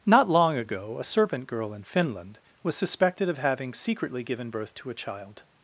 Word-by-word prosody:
"Not 220 0 +9
long 165 -3 +5
ago 110 -1 -5
a - - -4
servant 205 - +2
girl 110 -4 -5
in 105 -1 -13
Finland 110 - -2 0.2
was 165 -3 0
suspected 190 -1 +2
of 175 -5 -1
having 130 -2 -1
secretly 130 - -2
given 125 -1 -5
birth 110 -2 -7
to 130 - -10
a - - -6
child. 100 0 -9
130 Hz, 190 wpm, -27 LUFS, 110-175 Hz, 0.2 s, Not